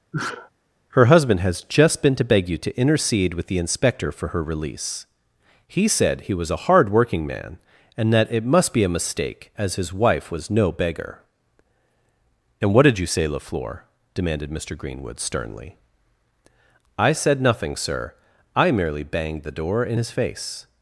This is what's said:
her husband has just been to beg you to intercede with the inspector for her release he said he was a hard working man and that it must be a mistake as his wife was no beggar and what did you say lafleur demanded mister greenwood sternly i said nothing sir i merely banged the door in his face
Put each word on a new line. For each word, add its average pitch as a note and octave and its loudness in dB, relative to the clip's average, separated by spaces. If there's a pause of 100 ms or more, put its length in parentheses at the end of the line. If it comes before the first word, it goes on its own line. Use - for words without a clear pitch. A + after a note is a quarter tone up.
(920)
her B2+ 6
husband B2+ 6
has F2+ -2
just - 2
been C3+ 2
to B2+ 0
beg G2 2
you E2 -2
to - -8
intercede A#2+ 2
with F2 -6
the F#2 -2
inspector E2+ 0
for - -8
her E2+ -2
release D2+ -8 (600)
he G3+ 0
said C#2+ 0
he - -4
was E2+ -4
a D#2+ -4
hard F3 4
working G2+ 2
man A#1+ -10 (380)
and A2+ 2
that A2 2
it A#2 -2
must D3 2
be A2 4
a F#2 2
mistake D#2+ -4
as G2+ -4
his F2 -6
wife F#2+ 2
was D#2+ -8
no G#2 2
beggar - -6 (1400)
and G2+ 2
what B2 8
did B2+ 6
you F2+ -2
say E2 0
lafleur C2+ -6 (320)
demanded D#2 -2
mister D#2 -8
greenwood C2+ -10
sternly A1+ -8 (1200)
i B2 4
said C#3+ 0
nothing F#2+ 0
sir B1 -6 (440)
i D#3+ 4
merely D2+ 0
banged D#2 -6
the D#2 -10
door F2+ -4
in A2+ -2
his A#2 -2
face - -6 (140)